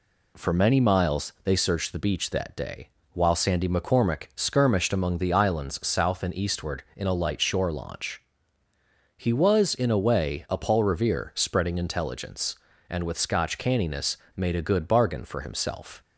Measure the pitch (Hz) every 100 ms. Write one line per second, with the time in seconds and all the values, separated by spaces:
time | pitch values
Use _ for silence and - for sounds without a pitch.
0 | _ _ _ - - 85 104 135 117 95
1 | 85 73 - _ - 95 - 82 - 87
2 | 104 92 - 78 - - 65 - - _
3 | _ 87 85 87 - 90 90 87 - 127
4 | 101 78 - - - 139 139 95 - 95
5 | 90 87 90 90 101 80 71 - - -
6 | 87 95 90 87 101 - 78 73 - -
7 | 98 90 82 73 - 95 92 73 50 50
8 | - - _ _ _ _ _ _ _ _
9 | _ _ 123 120 185 214 190 - 123 107
10 | 104 110 76 73 - 92 - 110 101 85
11 | 117 71 - - - 95 87 87 87 90
12 | 76 64 - - - - _ _ _ 90
13 | 85 82 - 95 80 - 127 127 85 71
14 | - - _ - 90 85 80 95 78 117
15 | 107 62 - 71 65 - - - - -
16 | _